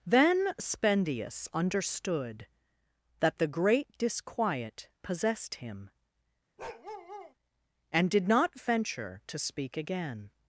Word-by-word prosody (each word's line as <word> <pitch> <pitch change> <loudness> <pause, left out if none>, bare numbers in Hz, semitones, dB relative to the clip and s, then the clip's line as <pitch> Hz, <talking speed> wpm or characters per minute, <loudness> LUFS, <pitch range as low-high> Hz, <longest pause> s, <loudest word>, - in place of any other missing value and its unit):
Then 350 - +6
Spendius 190 - 0
understood 165 - -2 0.7
that 160 - +3
the 165 - +2
great 205 - +3
disquiet 210 - -2
possessed 215 +4 -2
him, 100 -5 -13 2.0
and 170 +3 +4
did 205 0 +3
not 260 +5 +4
venture 170 - -2
to 155 - -8
speak 140 -2 -4
again. 155 - -6
180 Hz, 90 wpm, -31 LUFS, 135-220 Hz, 2.0 s, Then